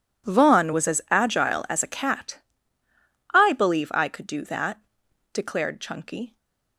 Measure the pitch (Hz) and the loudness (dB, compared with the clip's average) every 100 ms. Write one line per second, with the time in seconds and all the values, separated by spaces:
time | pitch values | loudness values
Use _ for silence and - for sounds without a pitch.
0 | _ _ - 190 294 202 160 160 165 156 | _ _ -2 4 6 6 4 -2 -2 -4
1 | - 185 233 185 131 - - 165 - - | 0 0 2 0 -2 -4 -6 -6 -6 -6
2 | 277 - - - _ _ _ _ _ _ | -6 -6 -8 -18 _ _ _ _ _ _
3 | _ _ _ 359 415 285 196 160 147 - | _ _ _ 4 4 4 2 2 -2 -2
4 | 147 - - 147 - - 160 - _ _ | -4 -6 -10 -10 -8 -6 -6 -8 _ _
5 | _ _ _ - - 180 156 156 - 185 | _ _ _ -8 -4 -4 -4 -8 -12 -12
6 | - - 233 _ _ _ _ | -10 -12 -12 _ _ _ _